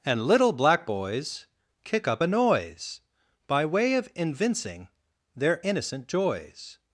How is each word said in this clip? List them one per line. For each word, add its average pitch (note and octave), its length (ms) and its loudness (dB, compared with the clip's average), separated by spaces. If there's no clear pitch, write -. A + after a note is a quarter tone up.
And A#2 200 0
little A#3+ 260 4
black D3 360 4
boys G#2 600 -4
Kick A3 240 -2
up A#2 160 0
a E3 60 2
noise F3+ 760 0
By C#3+ 200 2
way A3 280 0
of B3+ 220 -4
evincing D3 720 -4
their D#3 260 0
innocent C#3 460 -4
joys. C3 720 -4